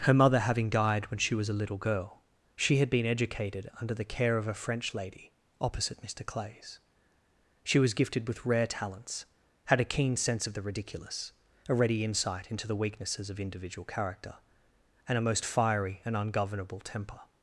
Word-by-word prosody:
Her 130 - +7
mother 135 -1 +9
having 115 -1 +1
died 110 -1 +3
when 105 - -4
she 100 +4 +3
was 105 -2 -1
a 105 -2 -1
little 105 -1 -3
girl, 100 -2 -3 0.3
she 145 - +5
had 140 -1 +4
been 125 -3 +3
educated 115 -4 -1
under 115 0 -3
the 110 -2 -6
care 115 -2 +2
of 110 - -5
a 110 - -1
French 115 +3 -3
lady, 95 0 -9 0.3
"opposite - - -1
Mister - - -9
Clay's." - - -9 0.8
She - - +5
was 130 -4 +6
gifted 130 -2 +1
with 120 0 -6
rare 115 -1 +4
talents, 105 -4 -6 0.4
had 130 -2 +6
a - - -2
keen 135 -4 +2
sense 115 -3 +2
of 105 - -8
the 105 - -6
ridiculous, 105 +1 -6 0.4
a - - +4
ready 115 -3 +3
insight 95 -3 0
into 110 0 -5
the 105 -2 -1
weaknesses 105 -1 -3
of 100 0 -8
individual 90 -2 -8
character, - - -6 0.7
and 125 -2 +3
a 115 0 +1
most 110 -1 +2
fiery 105 -5 +1
and 115 -1 -1
ungovernable 100 -2 -2
temper. 105 -1 -9
110 Hz, 185 wpm, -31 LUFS, 100-120 Hz, 0.8 s, mother